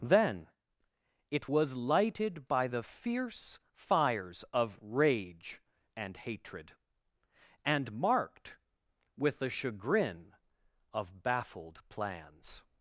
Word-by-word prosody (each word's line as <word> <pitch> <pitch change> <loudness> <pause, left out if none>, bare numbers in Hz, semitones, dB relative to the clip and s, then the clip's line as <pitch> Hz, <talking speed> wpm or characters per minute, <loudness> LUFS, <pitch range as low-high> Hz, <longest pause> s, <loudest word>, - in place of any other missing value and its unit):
Then 120 - +5 0.8
it 150 0 -2
was 145 -1 +2
lighted 165 - +2
by 130 0 +3
the 120 -1 -3
fierce 240 - -5 0.2
fires 95 -6 +1
of 115 -4 +1
rage 105 - +1 0.4
and 100 -4 -7
hatred, 110 +1 -10 0.9
and 145 -4 +2
marked 105 - 0 0.6
with 145 -1 +1
the 130 - -1
chagrin 120 - -1 0.6
of 95 -4 -6
baffled 120 -10 -3
plans. 85 -8 -8
120 Hz, 95 wpm, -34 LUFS, 95-145 Hz, 0.9 s, Then